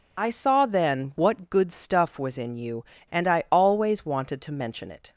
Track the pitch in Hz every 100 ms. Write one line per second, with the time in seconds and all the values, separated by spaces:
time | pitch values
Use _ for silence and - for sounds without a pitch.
0 | _ - 226 233 269 269 269 190 160 135
1 | 135 139 180 220 180 196 185 - - 185
2 | 170 - 135 127 120 120 117 117 - -
3 | _ 170 180 170 - 170 196 208 214 208
4 | 156 135 131 135 - 147 117 - 95 82
5 | -